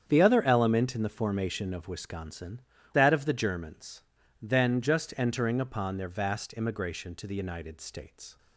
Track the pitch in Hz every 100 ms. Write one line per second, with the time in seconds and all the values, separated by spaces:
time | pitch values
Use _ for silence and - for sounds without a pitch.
0 | _ 147 196 240 135 120 117 113 127 117
1 | 107 - 107 98 95 - 95 90 82 85
2 | - 82 80 - 87 117 _ _ _ 143
3 | 139 151 143 127 107 90 80 - - -
4 | _ _ _ _ 107 131 123 123 120 160
5 | - - 120 117 117 123 131 110 95 95
6 | 92 92 98 104 - - 113 107 90 -
7 | 90 85 98 98 92 85 80 78 - -
8 | 67 _ - - _